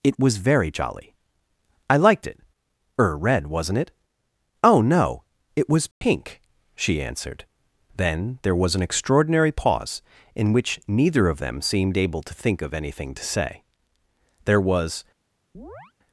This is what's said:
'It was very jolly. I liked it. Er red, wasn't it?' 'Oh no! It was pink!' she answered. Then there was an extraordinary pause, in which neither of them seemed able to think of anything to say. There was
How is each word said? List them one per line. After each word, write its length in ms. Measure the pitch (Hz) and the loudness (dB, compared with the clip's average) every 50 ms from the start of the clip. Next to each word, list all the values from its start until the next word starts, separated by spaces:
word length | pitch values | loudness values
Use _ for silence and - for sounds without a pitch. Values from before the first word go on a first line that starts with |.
| - | 2
'It 140 | 139 139 - | 0 2 4
was 180 | 135 135 113 | 2 2 2
very 340 | 98 90 127 151 135 92 78 | 2 0 2 2 2 2 -2
jolly. 440 | - - 71 58 50 - - - _ _ _ _ _ _ _ _ _ _ _ _ _ _ _ - | -4 -6 -6 -6 -6 -12 -18 -20 _ _ _ _ _ _ _ _ _ _ _ _ _ _ _ 2
I 80 | 139 | 2
liked 280 | 147 170 220 208 - - | 6 6 4 4 4 -2
it. 140 | - - _ _ _ _ _ _ _ _ _ _ _ _ - | -14 -14 _ _ _ _ _ _ _ _ _ _ _ _ 0
Er 180 | 117 90 76 | 2 2 2
red, 300 | 73 82 113 135 104 71 | 0 0 0 0 0 -2
wasn't 320 | 73 78 82 82 85 95 123 | -4 -4 -4 -2 -2 -2 -2
it?' 120 | 170 - _ _ _ _ _ _ _ _ _ _ _ _ _ _ - | -2 -4 _ _ _ _ _ _ _ _ _ _ _ _ _ _ 6
'Oh 180 | 226 226 135 | 6 6 6
no! 420 | 110 123 170 175 - - 60 - _ _ _ _ _ _ _ | 6 4 4 4 2 0 -2 -8 _ _ _ _ _ _ _
It 140 | 151 - - | -2 0 2
was 180 | 156 160 - | 0 0 0
pink!' 540 | - _ _ - 247 - 73 - - - _ _ _ _ _ _ _ _ | -4 _ _ 0 0 0 0 -4 -16 -20 _ _ _ _ _ _ _ _
she 260 | - - - 87 76 | -6 -2 -2 -2 -2
answered. 440 | 67 58 62 - - 71 - - - _ _ _ _ _ _ _ _ _ - | -2 -8 -10 -10 -12 -12 -14 -16 -20 _ _ _ _ _ _ _ _ _ -6
Then 440 | - 92 85 80 80 95 117 127 127 | -2 -2 -2 0 -2 -4 -6 -8 -4
there 140 | - 101 90 | -2 0 0
was 180 | 87 92 87 82 | 2 0 0 0
an 80 | 95 | -2
extraordinary 680 | 90 - - - - - 131 147 156 156 165 160 160 156 | -2 -2 -4 -6 0 2 2 2 2 2 2 0 0 0
pause, 500 | 147 - - 123 85 - - - - - _ _ _ - _ _ _ | -2 -2 -2 -2 -2 -2 -6 -10 -12 -14 _ _ _ -20 _ _ _
in 180 | - 107 104 107 | -2 0 2 2
which 260 | 123 - - - - _ | 2 0 -2 -8 -8 _
neither 400 | - 101 117 143 180 156 131 98 | -4 0 2 2 2 4 2 2
of 120 | 85 78 71 | 2 0 -2
them 220 | 71 62 60 69 | -6 -8 -8 -6
seemed 360 | - - - 98 95 95 90 | -6 -2 0 0 0 0 0
able 260 | 95 95 90 78 78 - | 0 -2 -2 -2 -6 -10
to 100 | - - | -10 -16
think 280 | - - 120 98 - | -4 -2 -2 -2 -2
of 120 | 80 69 76 | -6 -8 -8
anything 400 | 78 76 71 - - 71 67 67 | -8 -8 -8 -10 -10 -12 -12 -12
to 100 | - - | -12 -10
say. 400 | - - 107 78 - - - _ _ _ _ _ _ _ _ _ _ _ _ _ _ _ _ _ | -6 -4 -4 -4 -4 -8 -16 _ _ _ _ _ _ _ _ _ _ _ _ _ _ _ _ _
There 160 | - 104 104 | 2 2 4
was 440 | 95 92 92 90 82 82 - - - _ _ _ _ _ _ _ _ _ _ 196 254 330 453 698 906 _ _ _ _ _ | 4 2 0 0 0 -4 -8 -10 -14 _ _ _ _ _ _ _ _ _ _ -20 -20 -18 -18 -20 -20 _ _ _ _ _